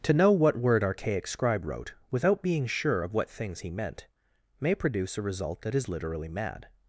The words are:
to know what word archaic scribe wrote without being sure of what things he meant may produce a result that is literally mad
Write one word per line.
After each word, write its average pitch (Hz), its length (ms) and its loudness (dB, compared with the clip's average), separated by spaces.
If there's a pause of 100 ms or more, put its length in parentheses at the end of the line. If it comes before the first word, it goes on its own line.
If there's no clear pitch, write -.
to 160 100 4
know 185 180 6
what 156 260 4
word 117 260 4
archaic 98 440 -2
scribe 110 360 0
wrote 64 300 -6 (160)
without 175 320 2
being 165 240 0
sure 110 380 0
of 90 100 -6
what 107 160 0
things 98 320 -8
he 90 100 -8
meant 92 360 -8 (520)
may 160 160 0
produce 107 440 -2
a 107 40 -4
result 92 380 -4
that 110 140 -4
is 127 160 0
literally 80 380 -4
mad 82 400 -8 (200)